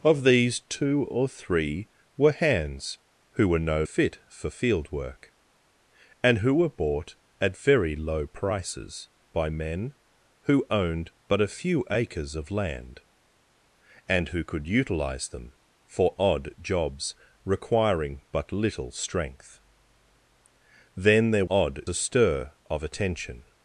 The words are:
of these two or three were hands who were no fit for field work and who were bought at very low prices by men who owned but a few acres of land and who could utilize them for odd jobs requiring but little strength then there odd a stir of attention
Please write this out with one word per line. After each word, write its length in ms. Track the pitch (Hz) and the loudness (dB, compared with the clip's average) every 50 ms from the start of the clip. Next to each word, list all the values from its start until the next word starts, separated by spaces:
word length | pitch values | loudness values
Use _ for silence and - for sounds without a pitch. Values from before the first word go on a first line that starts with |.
| - | 6
of 200 | 151 160 143 127 | 4 4 6 6
these 380 | 131 127 123 120 120 117 - | 6 6 8 6 2 0 -4
two 440 | _ _ - - 147 139 143 143 123 - | _ _ -4 -2 0 0 2 0 0 0
or 180 | - 117 131 | 0 -2 -2
three 600 | 135 - - - - 90 82 78 73 73 87 107 _ _ _ _ _ _ | -2 -4 -12 -4 0 2 2 2 0 -4 -6 -8 _ _ _ _ _ _
were 140 | - 139 151 | 4 4 4
hands 680 | 135 - 170 151 123 87 76 71 69 69 - - - _ _ _ _ _ _ _ | 4 4 2 2 2 2 0 -4 -6 -8 -10 -12 -14 _ _ _ _ _ _ _
who 160 | _ - 110 | _ 2 4
were 120 | 90 85 82 | 4 4 2
no 240 | 80 80 78 78 | 2 2 0 0
fit 380 | 78 - - - 156 92 - - _ _ | 0 0 0 0 0 0 -2 -8 _ _
for 200 | - - - 80 | -18 -10 -10 -10
field 400 | - - - 120 107 82 71 - | -6 -2 0 2 2 0 0 -6
work 440 | - 71 65 62 65 _ - - _ _ _ _ _ _ _ _ _ _ _ _ _ _ - _ _ _ - | -8 -8 -8 -8 -12 _ -20 -20 _ _ _ _ _ _ _ _ _ _ _ _ _ _ -20 _ _ _ 2
and 140 | 123 123 | 2 2
who 160 | 104 101 131 135 | 4 2 2 4
were 220 | 160 175 156 - | 2 2 0 0
bought 400 | - 80 76 73 73 76 - - _ _ _ _ _ | -2 -2 -2 -2 -2 -6 -10 -18 _ _ _ _ _
at 160 | 101 98 92 | -2 -2 -2
very 360 | - - 139 143 123 87 78 76 | 0 2 4 4 4 4 0 -2
low 320 | 78 78 78 78 78 73 | -4 -4 -4 -2 -4 -4
prices 840 | 71 - - - 98 98 98 87 - - - 52 50 - - - _ _ _ _ _ - | -6 -6 -4 -2 -2 -2 -2 -4 -8 -12 -12 -14 -16 -16 -18 -18 _ _ _ _ _ -4
by 160 | - 80 78 | -2 -2 -2
men 440 | 78 78 78 80 82 87 107 139 - _ _ _ _ _ _ _ _ _ _ | -2 -4 -4 -4 -4 -6 -6 -8 -10 _ _ _ _ _ _ _ _ _ _
who 220 | - 143 135 - _ | 2 2 2 2 _
owned 420 | 107 104 92 85 82 82 80 - _ _ _ | 0 0 0 0 -2 -4 -6 -8 _ _ _
but 140 | _ 101 101 | _ 2 2
a 60 | 104 | 2
few 360 | 98 - - - 180 180 143 - - | -2 -2 -6 -4 -2 -2 -2 -2 -2
acres 440 | 98 113 120 - - 90 73 69 76 | -2 -2 -2 -2 -6 -8 -8 -6 -8
of 140 | 80 76 - | -10 -8 -6
land 520 | 98 104 101 82 67 62 62 64 64 - _ _ _ _ _ _ _ _ _ _ _ _ _ _ _ _ _ _ - - _ | -4 -4 -4 -4 -6 -8 -12 -16 -20 -20 _ _ _ _ _ _ _ _ _ _ _ _ _ _ _ _ _ _ -20 -20 _
and 220 | - 95 90 82 80 | -2 0 0 0 -2
who 160 | 87 85 78 | -4 -6 -4
could 200 | - - 78 73 | -4 -6 -8 -6
utilize 600 | 80 101 127 135 - 98 78 71 67 65 64 - | -2 -2 -2 0 0 -4 -4 -4 -4 -6 -8 -10
them 240 | - - 65 60 60 _ _ _ _ _ _ _ | -12 -12 -14 -14 -16 _ _ _ _ _ _ _
for 300 | _ - - 92 90 - | _ 0 2 2 2 2
odd 340 | - 95 98 82 71 67 - - - | 2 2 2 2 0 -2 -8 -14 -12
jobs 520 | 85 - 98 87 80 71 69 69 - - - _ - _ _ _ _ | -6 -2 -2 0 -2 -2 -4 -8 -10 -12 -12 _ -20 _ _ _ _
requiring 800 | 95 98 - - - 117 113 110 107 95 82 76 71 69 67 _ _ | -4 -4 -4 0 0 2 2 4 2 2 0 -2 -6 -8 -12 _ _
but 220 | - 78 73 - 87 | -4 -4 -4 -2 -4
little 380 | 98 110 107 - - 65 62 | -2 -2 -2 -2 -4 -10 -10
strength 680 | - - - - - 92 80 67 65 - - - - - _ _ _ _ _ _ _ _ _ _ _ _ _ _ _ _ _ _ _ _ _ _ _ - _ _ _ | -8 -10 -10 -4 -4 -4 -4 -4 -10 -18 -20 -20 -20 -20 _ _ _ _ _ _ _ _ _ _ _ _ _ _ _ _ _ _ _ _ _ _ _ -20 _ _ _
then 360 | 95 92 104 107 110 113 113 | 2 4 6 6 6 6 4
there 140 | 110 104 95 - | 2 2 2 2
odd 340 | 92 98 87 71 69 - - - | 2 2 2 2 -2 -6 -8 -6
a 60 | 85 | -6
stir 560 | - - - - 127 117 92 73 67 64 65 _ _ _ _ | -4 -6 0 2 4 4 4 2 -2 -4 -8 _ _ _ _
of 140 | 78 76 | -6 -4
attention 600 | 76 76 - - 104 92 87 - - - 64 60 - _ _ _ | -4 -8 -6 -4 -4 -2 -2 -4 -8 -12 -14 -16 -18 _ _ _